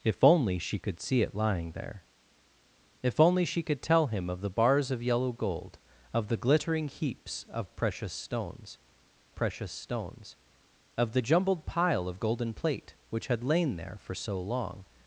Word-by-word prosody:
If 110 - 0
only 135 - +7
she 95 +4 -3
could 95 -5 -5
see 125 +8 +2
it 105 - -1
lying 95 -6 0
there; 100 +2 -9 1.0
if 125 +2 0
only 175 +3 +7
she 170 - -1
could 150 -5 -2
tell 165 -1 +5
him 95 -7 -3
of 90 +1 -6
the 100 - -2
bars 125 +7 +4
of 125 -3 -2
yellow 125 +1 +2
gold, 115 - -4 0.3
of 115 -2 0
the 115 - 0
glittering 155 +5 +2
heaps 140 -2 -5
of - - -6
precious - - -2
stones - - -6 0.6
precious - - -3
stones, - - -7 0.6
of 120 -2 +1
the 130 - +4
jumbled 170 +6 +3
pile 170 - +1
of 90 +1 -6
golden 115 +1 -1
plate - - -3 0.2
which 115 - -4
had 120 -2 0
lain 155 - +2
there 85 - -9
for - - -8
so 95 -3 -4
long! 95 -2 -4
120 Hz, 170 wpm, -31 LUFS, 105-150 Hz, 1.0 s, only